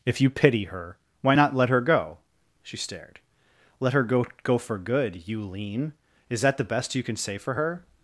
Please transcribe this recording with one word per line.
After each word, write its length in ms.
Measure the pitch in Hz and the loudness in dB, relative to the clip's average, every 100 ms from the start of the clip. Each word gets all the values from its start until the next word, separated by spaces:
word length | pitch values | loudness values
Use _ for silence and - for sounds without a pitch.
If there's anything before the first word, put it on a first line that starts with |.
"If 140 | - - | -2 2
you 100 | 135 | 0
pity 360 | - 147 117 | 4 4 4
her, 320 | 95 92 85 - _ _ | -4 -10 -14 -18 _ _
why 140 | 135 | 4
not 220 | 143 147 131 | 6 4 4
let 140 | 123 | 4
her 120 | 127 | 4
go?" 360 | 123 147 78 78 _ _ _ _ | 4 0 0 -12 _ _ _ _
She 160 | - - | -16 -12
stared. 420 | - 90 - - _ _ _ _ _ _ | -12 -12 -16 -20 _ _ _ _ _ _
"Let 140 | 131 | 2
her 100 | 139 | 2
go 220 | 113 127 120 - | 4 2 0 -6
go 140 | - 120 | 0 0
for 200 | - 104 | 0 -8
good, 500 | 90 131 120 87 85 | -2 -2 -2 -6 -8
you 160 | 110 | -8
lean? 500 | 101 95 104 107 151 - _ _ _ | -8 -8 -6 -6 -6 -8 _ _ _
Is 120 | 117 | 0
that 160 | 135 135 | 2 2
the 60 | |
best 320 | 107 113 - 131 | -2 -2 -2 -6
you 80 | |
can 120 | 123 107 | -4 -6
say 220 | - 98 | -6 -8
for 160 | - | -6
her?" 300 | 127 156 175 _ _ | -4 -4 -6 _ _